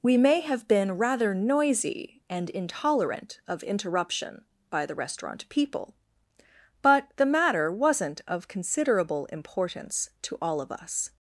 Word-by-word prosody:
We 245 +1 +6
may 285 +7 +7
have 260 -8 -3
been 195 -3 +4
rather 235 -3 +2
noisy 280 - +1
and 175 -1 -4
intolerant 300 - -2
of - - -5
interruption 180 -3 -3 0.2
by - - -1
the - - -8
restaurant - - -7
people; 290 -2 -2 0.9
but 275 0 +7
the 275 - +5
matter 275 - +4
wasn't 200 - +1
of 180 0 -5
considerable 190 - 0
importance 180 +4 -4
to - - -6
all 160 -3 -1
of 135 - -10
us. - - -4
230 Hz, 130 wpm, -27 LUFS, 180-290 Hz, 0.9 s, may